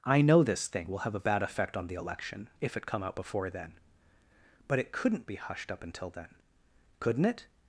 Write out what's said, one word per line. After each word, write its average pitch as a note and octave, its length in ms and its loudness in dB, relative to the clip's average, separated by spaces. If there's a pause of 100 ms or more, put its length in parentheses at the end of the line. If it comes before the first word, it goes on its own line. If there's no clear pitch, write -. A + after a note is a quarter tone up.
I C#3 180 6
know D#3 220 10
this G#2 240 0
thing E2+ 200 -4
will F#2+ 140 -6
have G#2+ 160 -4
a F#2+ 40 -2
bad G#2 240 2
effect - 320 -2
on F2 120 -4
the F2+ 80 -6
election, F2 540 -8 (120)
if B2+ 160 -4
it - 80 -8
come G2+ 180 -4
out F#2+ 120 -6
before F#2+ 340 -4
then; F2 240 -10 (960)
but C3+ 120 2
it - 120 -4
couldn't G#3+ 340 0
be G2+ 100 -8
hushed - 360 -10
up F2+ 120 -8
until E2+ 260 -10
then, E2+ 260 -16 (640)
couldn't A#2+ 260 2
it? A#3+ 220 -2 (200)